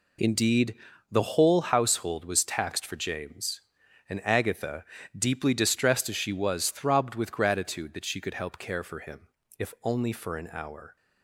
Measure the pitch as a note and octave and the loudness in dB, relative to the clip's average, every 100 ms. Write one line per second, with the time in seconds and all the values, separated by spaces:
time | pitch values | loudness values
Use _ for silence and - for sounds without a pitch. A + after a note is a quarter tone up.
0 | _ - A2+ A2 A2+ A#2+ A2+ - - - | _ 0 0 2 4 4 2 -4 -20 -20
1 | _ G#2+ G2+ - D#3+ F3 - B2 A#2 - | _ 0 4 6 8 6 4 2 4 0
2 | F2 E2 E2+ F2+ - - F2+ - - D#2+ | -2 -6 -2 -2 0 -2 -2 -4 -8 -8
3 | - D#2 D2 - - - _ _ _ _ | -4 -4 -8 -8 -8 -8 _ _ _ _
4 | _ G2 G#2+ A#2 A2 F#2 D2 D2+ - - | _ -4 2 2 2 -2 -6 -10 -14 -20
5 | - G#2 A#2+ C3 C#3+ A#2+ A2 - C3 B2+ | -18 -2 0 2 2 4 2 4 4 4
6 | - G#2 - F#2+ G2 F2 - - C#3 C#3 | 0 -4 -4 0 0 0 -4 -2 2 2
7 | B2+ A2+ A2 - G#2 G2 F2+ - D2+ D2 | 2 -4 -6 0 0 2 -2 -8 -10 -8
8 | - F#2+ F#2+ - F2+ - - F2+ E2+ D#2 | -8 -6 -6 -6 -8 -8 -6 -6 -6 -12
9 | - D2 _ _ _ - G2+ - A#2 B2 | -12 -16 _ _ _ -8 -8 -4 -2 0
10 | A#2+ G#2+ - D#2+ E2 E2 D2+ D2+ D2 _ | 0 -2 -6 -6 -8 -10 -10 -12 -18 _
11 | _ _ | _ _